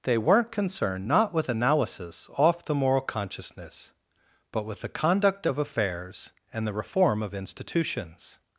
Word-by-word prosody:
They 125 -3 +2
weren't 205 - +4
concerned 180 - -1
not 215 -3 +4
with 160 -5 0
analysis 120 - 0
off 170 +4 +4
the 150 - -1
moral 135 -1 +3
consciousness 100 -7 -7 0.6
but 110 -1 -2
with 110 -1 -8
the - - -4
conduct 195 +4 +2
of 140 - +1
affairs 100 -11 -2 0.2
and 110 -1 -3
the 105 - -3
reform 110 - +2
of 100 -2 -5
institutions. 95 - -4
130 Hz, 145 wpm, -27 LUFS, 105-170 Hz, 0.6 s, weren't